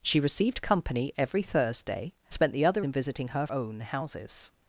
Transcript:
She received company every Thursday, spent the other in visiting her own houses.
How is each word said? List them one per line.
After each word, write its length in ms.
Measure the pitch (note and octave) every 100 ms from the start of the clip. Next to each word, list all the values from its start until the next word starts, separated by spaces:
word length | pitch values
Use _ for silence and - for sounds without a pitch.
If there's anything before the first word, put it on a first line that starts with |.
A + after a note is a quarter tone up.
She 180 | - D3+
received 420 | C#3+ - A3 -
company 520 | - G3 - A#2+ C3+ -
every 260 | C3+ G3
Thursday, 680 | G3 E3 A#2 A#2 - G2 C3 _ _
spent 200 | - D#3
the 120 | B2
other 220 | D#3 G3+
in 80 | F#3+
visiting 380 | C3+ B2+ C3+ B2
her 180 | C#3 D3
own 300 | C3+ A2+ A2
houses. 680 | A2 C3+ D3+ - A2 - - _